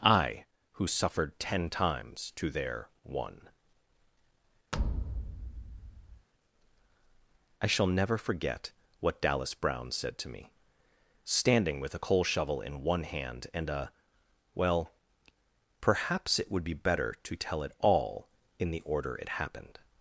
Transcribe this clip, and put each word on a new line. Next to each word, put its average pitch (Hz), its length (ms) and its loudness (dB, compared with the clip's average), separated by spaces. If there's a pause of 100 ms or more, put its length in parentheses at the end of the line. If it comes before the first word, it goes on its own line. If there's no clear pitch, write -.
I, 85 420 6 (280)
who 95 140 -2
suffered - 540 0
ten 87 280 -2
times 67 680 -2
to 80 140 -2
their 64 380 -6 (140)
one! 64 380 -8 (4000)
I 104 80 2
shall 104 180 4
never 95 320 4
forget 73 540 -4 (260)
what - 240 0
Dallas 67 320 0
Brown 62 380 -2
said - 280 -6
to - 80 -8
me, 55 220 -14 (760)
standing 92 560 4
with - 140 -6
a - 60 -8
coal 92 240 4
shovel 71 380 0
in 67 200 -8
one 82 220 2
hand 65 500 -8
and 82 160 -2
a 69 220 -4 (600)
well, 87 360 2 (880)
perhaps - 600 2
it - 100 -4
would 92 140 0
be 82 100 -2
better 71 400 0 (100)
to - 120 -6
tell - 260 -6
it 73 160 -6
all 62 500 4 (300)
in 87 120 0
the 80 140 -4
order 71 320 -2
it - 140 -10
happened. - 480 -8 (220)